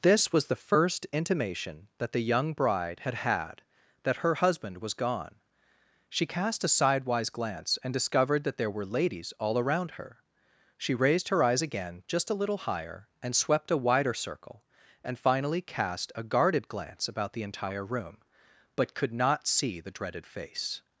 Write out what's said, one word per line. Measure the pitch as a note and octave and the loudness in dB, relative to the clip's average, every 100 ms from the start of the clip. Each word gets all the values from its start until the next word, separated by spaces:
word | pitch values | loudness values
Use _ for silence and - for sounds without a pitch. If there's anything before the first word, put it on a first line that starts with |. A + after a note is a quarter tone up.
This | E3+ G#3+ - | 8 6 6
was | D#3+ - | 2 2
the | |
first | B2 - D3+ F3 - - | -4 2 2 4 -2 -4
intimation | D3 E3 F3+ G#2+ F2 F#2+ D#2 G2+ _ | -4 0 0 0 -4 -8 -10 -18 _
that | A#2+ | -2
the | A#2+ | 0
young | A#2 A#2 D3+ | 2 2 2
bride | D3+ B2+ F#2+ E2+ F2 | 0 2 2 -2 -4
had | C3 | -6
had | A#2 B2+ G2 D#2+ - _ _ _ _ | -2 0 0 -2 -12 _ _ _ _
that | - B2+ | -2 0
her | E3+ | 0
husband | D3+ F3+ E3+ G#2 F2+ | 2 2 2 -8 -8
was | G#2+ | -8
gone. | - B2 A2+ D#2+ A2 _ _ _ _ _ _ _ | -4 -2 -4 -8 -14 _ _ _ _ _ _ _
She | - | -4
cast | E3 F3 G#3 A3+ | -2 -2 -4 -2
a | D#3+ | 0
sidewise | - C3+ C3+ B2+ A#2 A2+ | 4 4 2 0 -2 -2
glance | - A2+ F2 - - | -4 -6 -6 -4 -4
and | B2+ | -2
discovered | B2+ - D3 C3 D3 | -2 2 2 4 2
that | D3 - | 0 -2
there | A2 | -2
were | G2+ | -2
ladies | G2 A#2+ F3 F2 E2+ - | -2 0 0 -2 -10 -4
all | G#2+ A#2 | 0 2
around | B2 E3 F3 | 2 0 -4
her. | - - - _ _ _ _ _ | -8 -14 -16 _ _ _ _ _
She | _ - | _ -2
raised | B2 C3+ E3+ - | 2 4 4 2
her | F#3 | 4
eyes | B2 B2+ | 4 4
again, | D#3 G#2+ F2 F2+ - | 0 -4 -6 -10 -4
just | E3+ - | -2 -2
a | G#3 | -2
little | G3+ G3+ | -2 -2
higher, | - F2+ D#2+ F2+ - _ | -2 -4 -4 -12 -16 _
and | B2 | -2
swept | - - D3+ - | -2 2 2 2
a | D#3 | 2
wider | A#2+ B2+ C3+ | 4 4 4
circle, | A2+ - D#2 - G#2 _ _ - _ | -2 -6 -10 -14 -20 _ _ -20 _
and | C3+ B2 | -10 0
finally | C3 C3 C#3+ E3+ | 2 4 2 -2
cast | - - G2+ F2+ - | -4 -4 -2 -2 -6
a | - | -8
guarded | A2+ B2 E3+ D#3+ - | 0 4 4 2 -2
glance | G#2 D#2 - - | -8 -8 -6 -6
about | - G#2 | -4 -4
the | A#2 | -4
entire | G2+ - G2 G2+ | -6 -6 -4 -4
room, | G2+ B2 F2+ - _ _ _ _ _ | -2 -4 -4 -14 _ _ _ _ _
but | - B2 | -2 -2
could | - C3 | 0 -2
not | A#2 C3 D3 | 2 2 2
see | - - C3+ F2 | 0 0 0 -4
the | F2 | -10
dreaded | - F#2 F2 | -8 -6 -6
face. | - G2+ - - - - _ _ | -10 -12 -8 -8 -6 -8 _ _